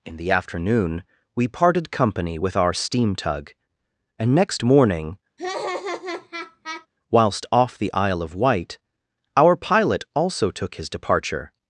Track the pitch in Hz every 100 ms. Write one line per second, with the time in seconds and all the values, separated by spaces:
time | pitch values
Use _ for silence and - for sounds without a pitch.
0 | - 82 85 92 - 87 87 117 87 82
1 | - _ _ - 123 - 175 175 160 -
2 | 120 95 85 82 92 98 90 87 - 123
3 | 113 95 82 73 73 _ _ _ _ _
4 | _ _ 113 143 196 - 120 143 120 82
5 | 78 98 _ _ 359 392 392 359 370 349
6 | 359 339 _ 339 339 _ 320 330 _ _
7 | _ 113 110 - - 120 123 - 104 95
8 | 98 87 82 87 127 104 - - _ _
9 | _ _ _ - 165 175 - 202 180 92
10 | - 143 180 - 98 - 95 - 78 -
11 | - 87 - 76 - _